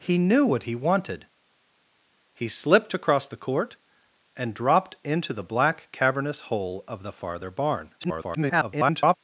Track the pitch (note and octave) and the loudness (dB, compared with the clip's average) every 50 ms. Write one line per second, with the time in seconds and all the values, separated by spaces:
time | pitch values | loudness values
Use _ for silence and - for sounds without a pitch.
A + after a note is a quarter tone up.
0 | - - F3 F3 F3+ F#3 A3 C#4 D4 A3 C#3 A2+ - A#2+ A#2 A#2+ C3 E3 F#3+ G3 | 0 2 2 2 4 4 4 4 4 4 2 0 0 -4 -6 -2 0 2 2 2
1 | - - F#2 - - _ _ _ _ _ _ _ _ _ _ _ _ _ _ _ | 0 -4 -10 -10 -12 _ _ _ _ _ _ _ _ _ _ _ _ _ _ _
2 | _ _ _ _ _ _ _ - A#2+ A2 - - - C#3+ F3 A3+ A3 - - - | _ _ _ _ _ _ _ -8 -6 -6 -6 -4 2 4 4 4 4 0 -8 -2
3 | - - D3 C3+ - - B2 - - - C3 D3+ A3 - - _ _ _ _ _ | 2 2 2 2 0 -4 -12 -10 -6 -4 -2 -2 -2 -4 -10 _ _ _ _ _
4 | _ _ _ _ _ _ _ - B2+ A#2 G#2 - A#2 C3 D#3 F#3 - - - _ | _ _ _ _ _ _ _ -8 -8 -8 -6 -2 2 4 4 4 4 0 -18 _
5 | _ C#3 D3+ E3+ E3 - A#2+ G#2+ F#2 - A2+ A#2+ C3+ D#3 D#3+ - - _ - - | _ -2 -2 -2 -2 -4 -6 -8 -6 -2 0 2 2 2 0 -2 -14 _ -2 2
6 | C3 C3 C3 C#3 C#3 D3 C#3+ - - - A#2+ G#2 F#2+ F#2 F#2 F#2+ - - A#2 G2 | 2 2 2 0 -4 -4 -6 -8 -6 -4 -4 -2 -2 -4 -6 -8 -10 -12 -14 -10
7 | F#2+ G#2 - - - F2+ F2 F2 F2 F#2 F2+ - C#3 D3+ C3+ F2+ D#2 - _ _ | -10 -12 -12 -8 -8 -8 -8 -8 -8 -10 -6 -2 -2 -2 -2 -2 -6 -12 _ _
8 | - F3 - D#2+ D#2+ F2+ E2 D#3+ D3+ C#3 E3+ E3 C3 G#2+ - C#3+ A#2+ C#3+ D#3+ - | -6 -4 -4 -4 -4 -6 -4 -2 -2 0 0 0 -2 -2 -2 0 2 2 2 4
9 | - D#3+ F3+ _ | 2 2 4 _